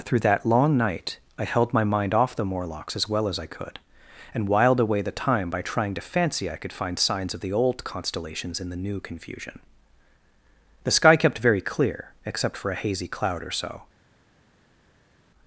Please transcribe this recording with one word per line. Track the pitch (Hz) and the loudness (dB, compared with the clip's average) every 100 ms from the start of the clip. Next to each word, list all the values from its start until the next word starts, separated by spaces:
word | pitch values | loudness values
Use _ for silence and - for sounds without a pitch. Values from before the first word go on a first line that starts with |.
"Through | - 120 | 2 2
that | 110 101 113 | 4 4 4
long | 117 151 139 | 4 6 4
night | 113 85 - - _ - | 2 -2 -8 -12 _ -8
I | |
held | 110 120 120 | 0 2 2
my | 117 | 2
mind | 107 104 101 | 2 0 2
off | 107 123 | 2 2
the | - | 0
Morlocks | 98 92 87 78 - | -4 -4 -6 -8 -10
as | - 104 | -6 -2
well | 107 104 | 0 0
as | 87 | -4
I | |
could, | 80 - - - _ _ - - - | -10 -10 -12 -12 _ _ -20 -20 -8
and | 120 101 | -4 2
whiled | 101 127 123 | 6 6 6
away | 110 104 | 2 0
the | 98 | -2
time | - - 117 101 | -4 0 0 0
by | 90 | -4
trying | - - 104 | -4 -2 -2
to | 95 | -4
fancy | - 180 175 - 92 | -4 -2 0 -2 -6
I | 78 | -6
could | 90 | -10
find | - 95 90 | -8 -6 -2
signs | - 101 92 | 0 0 -4
of | - | -6
the | 92 | -2
old | 104 127 123 | 2 2 0
constellations | - 92 - 90 82 - 90 82 | -8 -8 -6 -6 -8 -8 -8 -6
in | 90 | -6
the | 90 | -6
new | 98 101 | -6 -6
confusion. | - 85 - - - - _ _ _ _ _ _ _ _ _ _ _ _ | -8 -12 -12 -12 -12 -16 _ _ _ _ _ _ _ _ _ _ _ _
The | 131 | 0
sky | - 160 160 | 6 8 8
kept | 160 - | 4 4
very | 117 101 | 4 4
clear, | - - 123 78 - _ | 0 0 0 0 -14 _
except | - - 117 - | -8 -4 -4 -4
for | 101 | -6
a | 90 | -4
hazy | 107 92 87 | -4 -4 -6
cloud | - 101 87 | -4 -4 -4
or | - | -6
so. | - 80 - - _ _ _ _ _ _ _ _ _ _ _ _ _ _ _ | -6 -6 -12 -18 _ _ _ _ _ _ _ _ _ _ _ _ _ _ _